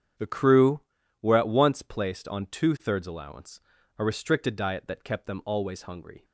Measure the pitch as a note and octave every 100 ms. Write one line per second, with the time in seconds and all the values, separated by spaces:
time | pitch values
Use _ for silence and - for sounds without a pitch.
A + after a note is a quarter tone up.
0 | _ _ A2 - C3+ C3+ C3 D3 _ _
1 | _ _ G#2+ A2+ A2 A#2 D3 C#3 - -
2 | F#2+ F#2 - G2+ G2 - D#3+ D3+ - G2
3 | F2 E2 C#2+ - - - _ _ _ -
4 | A2 - - D#3 C3 G#2 G2 F#2+ - F#2
5 | - G#2 - G2 - G#2 G2 F#2 - F2
6 | D#2+ - _